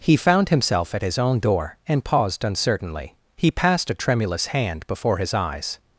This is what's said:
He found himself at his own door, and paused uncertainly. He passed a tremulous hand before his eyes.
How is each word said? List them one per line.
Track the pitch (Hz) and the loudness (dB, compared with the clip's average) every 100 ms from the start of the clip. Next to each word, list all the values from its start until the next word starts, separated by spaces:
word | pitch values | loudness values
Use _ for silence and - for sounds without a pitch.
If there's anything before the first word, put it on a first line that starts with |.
He | - 151 | 4 4
found | - 185 196 | 6 4 4
himself | 147 - 92 85 | 2 2 0 0
at | 104 | -4
his | 95 107 | -4 0
own | 127 127 | 0 2
door, | 110 92 76 - - | 2 0 -2 -10 -2
and | 147 | -2
paused | - 147 107 - | 2 0 0 -2
uncertainly. | 110 95 - 101 87 78 65 _ _ - | -4 -2 -2 -2 -4 -8 -12 _ _ 0
He | 165 | 0
passed | - 180 175 - | 2 0 0 -2
a | |
tremulous | - - 117 104 85 - | -4 0 0 0 -2 -4
hand | 117 98 80 - | -2 -4 -6 -8
before | 92 120 95 | -4 -2 0
his | 92 | 0
eyes. | 104 85 71 - - _ | -2 -2 -6 -10 -12 _